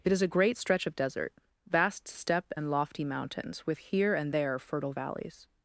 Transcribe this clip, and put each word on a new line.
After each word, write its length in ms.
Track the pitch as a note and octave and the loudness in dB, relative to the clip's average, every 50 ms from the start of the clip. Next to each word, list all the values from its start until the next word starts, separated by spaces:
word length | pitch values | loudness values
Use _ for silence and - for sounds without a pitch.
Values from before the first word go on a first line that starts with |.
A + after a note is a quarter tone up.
| _ | _
It 80 | F#3 | 2
is 120 | G3 F3+ G3 | 4 4 2
a 40 | |
great 300 | F3 - F3+ F#3+ A3 B3 | 2 4 4 4 4 2
stretch 300 | - - - F#3 F#3 - | 0 2 2 2 2 2
of 80 | E3 D#3+ | -4 -2
desert, 380 | - C3+ C3+ - - - - _ - _ _ _ _ _ | 0 -2 -2 0 -4 -6 -6 _ -14 _ _ _ _ _
vast 400 | - - E3 F3 G3+ - - _ | 2 4 4 4 4 0 -6 _
steppe 460 | - - - - - E3+ F3 - _ - | -16 -16 -8 -2 0 0 0 0 _ -6
and 160 | D#3 D3+ D3 | -4 -2 0
lofty 320 | C#3+ C#3+ D3 - - - | 0 0 0 -2 -4 -6
mountains, 640 | D3 C#3+ C3+ C3+ B2+ - - - - - - - - | -4 -4 -4 -4 -6 -6 -8 -8 -8 -8 -10 -6 -4
with 120 | - D#3 - | -4 -4 -4
here 360 | - - - F#3+ G3 G#3 G3 | -4 -2 0 0 2 2 0
and 180 | D3 D3 D3 | 0 -2 0
there 280 | C#3+ D3+ D3 C#3 C3 C3 | 0 0 0 0 -2 -4
fertile 340 | - - D3+ D3 C#3+ C#3 | -4 -4 -4 -4 -4 -4
valleys. 560 | C#3 C3+ C3 C#3 - G1+ - - - - - _ _ _ | -4 -4 -6 -6 -6 -8 -8 -10 -12 -16 -20 _ _ _